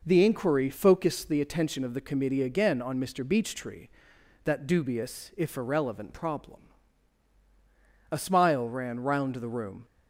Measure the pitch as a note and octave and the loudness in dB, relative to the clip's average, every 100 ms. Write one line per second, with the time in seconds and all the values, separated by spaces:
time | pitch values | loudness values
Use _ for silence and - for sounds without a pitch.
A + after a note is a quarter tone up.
0 | D#3+ F3+ G#3 A3 F#3 C#3 C3+ - G3 F#3 | 6 6 6 4 2 2 0 4 6 6
1 | F3 - - D3 C#3+ E3 D#3+ C#3 B2+ B2+ | 4 -2 -2 -2 0 -2 -2 -2 -4 -6
2 | - C#3 C3+ C3+ B2+ B2+ G#3 C3 B2 C3 | -4 -2 0 0 0 2 2 2 -2 -4
3 | C3 - C3 G#3+ - - A2+ - - - | -4 -6 0 0 0 -8 -12 -14 -18 -20
4 | _ - _ _ - D3 C#3 F3 C3 A#2 | _ -20 _ _ -4 -4 0 0 2 -2
5 | A#2+ - - - D#3 C3+ A#2+ D3+ C3+ G2+ | -4 -10 -14 -6 -4 -4 -2 -2 -2 -6
6 | G#2+ - E3 D3 - A#2 - _ _ _ | -12 -8 -6 -6 -10 -20 -20 _ _ _
7 | _ _ _ _ _ _ _ _ _ _ | _ _ _ _ _ _ _ _ _ _
8 | _ D#3 - F#3 F3 C#3 A#2 B2+ B2 A#2+ | _ -8 0 4 4 2 -2 -4 -6 -4
9 | C3 C#3+ C3+ B2 A#2 A#2+ G#2 F#2+ A2 _ | -2 0 -2 -4 -6 -6 -8 -10 -20 _